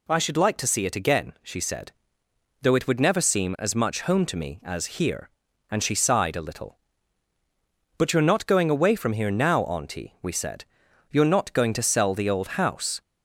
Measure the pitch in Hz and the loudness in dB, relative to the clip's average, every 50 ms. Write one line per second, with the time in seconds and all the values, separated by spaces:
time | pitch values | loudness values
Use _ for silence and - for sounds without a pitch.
0 | _ - 156 165 - - 147 156 180 214 - - - 120 - 113 95 92 - 104 | _ 0 0 0 0 0 2 2 2 2 2 0 -2 -2 -2 0 -2 -2 -4 -2
1 | 95 - 143 113 69 - - _ _ - - 92 - - - 62 - - _ _ | 2 2 2 2 0 -6 -16 _ _ -10 -8 -6 -6 -6 -6 -8 -10 -14 _ _
2 | _ _ _ _ _ _ _ _ _ _ _ _ - 131 127 127 - - 127 117 | _ _ _ _ _ _ _ _ _ _ _ _ 2 2 2 4 2 0 0 2
3 | 135 175 190 185 - - - 104 92 90 92 - 107 104 - 117 117 104 - - | 2 2 2 2 0 0 0 0 0 -2 -2 -4 -4 -2 0 0 0 0 -2 -4
4 | - - 180 196 180 - - 85 78 69 73 - - 87 90 87 - - - - | -2 0 2 2 0 0 -2 -6 -6 -8 -10 -12 -8 -8 -6 -6 -6 -8 -4 -2
5 | 170 117 - - - _ _ _ _ _ _ _ _ _ 107 107 - - 107 - | -2 -2 -2 -4 -12 _ _ _ _ _ _ _ _ _ -4 -4 -2 -2 -2 0
6 | - - 127 110 92 82 80 90 78 78 - - - - - _ _ _ _ _ | 2 2 2 2 2 0 -4 -6 -8 -10 -12 -12 -14 -14 -16 _ _ _ _ _
7 | _ _ _ _ _ _ _ _ _ _ _ _ _ _ _ _ _ _ _ _ | _ _ _ _ _ _ _ _ _ _ _ _ _ _ _ _ _ _ _ _
8 | 160 151 - 165 151 156 202 220 - - 202 185 170 156 151 135 165 202 226 - | 0 2 4 4 4 4 4 2 2 2 4 4 4 2 2 4 4 2 2 2
9 | - 120 107 110 110 104 98 104 135 170 170 131 95 - 87 82 73 - - - | 0 -2 -2 0 0 0 0 2 2 2 2 0 0 -2 -4 -6 -6 -8 -10 -12
10 | 53 - _ _ - 90 87 - - 76 53 - - _ _ _ _ _ _ _ | -12 -12 _ _ -8 -6 -6 -4 -6 -6 -8 -10 -16 _ _ _ _ _ _ _
11 | _ _ - 143 151 156 180 196 - - _ 127 120 113 110 - 117 - - 117 | _ _ 2 2 4 4 4 2 0 0 _ 0 2 2 0 0 -2 0 2 2
12 | 104 98 95 101 101 101 101 92 95 - - - 185 120 78 - - - - - | 2 2 2 0 0 0 0 0 -2 -4 -2 -2 -2 -2 -2 -4 -6 -6 -6 -8
13 | _ _ _ _ | _ _ _ _